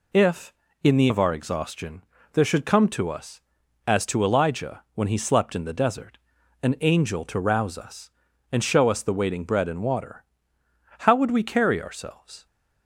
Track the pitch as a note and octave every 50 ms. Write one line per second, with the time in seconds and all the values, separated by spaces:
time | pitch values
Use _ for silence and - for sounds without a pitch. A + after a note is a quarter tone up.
0 | _ _ - G3 G3+ F3+ E3+ - - - _ _ _ _ _ _ - D3 C3+ C3+
1 | C3 B2+ A2 G2+ F#2+ F2+ D#2+ D#2 - - F2+ D#2 D#2 - - - F#2 D#2+ D#2+ F#2
2 | _ _ _ _ _ _ _ D#3 D3 - - D3+ - - - G#3+ A3 - - -
3 | F#2+ E2+ D2+ - - - - - _ _ _ _ _ _ _ _ _ B2 G#2+ G2
4 | - - - A2+ G2+ G2 A2+ C3+ D#3 D#3+ B2+ - - C2 - - _ _ _ -
5 | G#2+ G2+ A2+ G#2+ - - C#3 A#2 F#2+ - - F2+ E2 E2 E2 - C3+ B2 G2+ -
6 | - - _ _ _ _ _ _ _ _ _ _ - B2+ C#3 - D#3+ D#3+ E3 E3+
7 | D#3 A2 G#2 D#2+ D#2+ - - G2+ F2+ G#2 G#2+ A2 A2 F#2+ E2+ - - - - -
8 | - _ _ _ _ _ _ _ _ _ - A#2+ - - - D#3 C3 A#2 G2+ -
9 | - - G2 G2 G2+ F#2+ F2+ F2 E2+ - A2 G2+ F2+ E2+ E2 F2 G#2 C3 C3 A2
10 | - - - - _ _ _ _ _ _ _ _ _ _ _ _ _ _ - _
11 | - A3 A#3+ B3+ C#4 A#3+ A#3+ A3+ A3 - - A#3+ A#3 F#3+ A2+ E2 - - - -
12 | - - - _ _ - - - _ _ _ _ _ _ _ _ _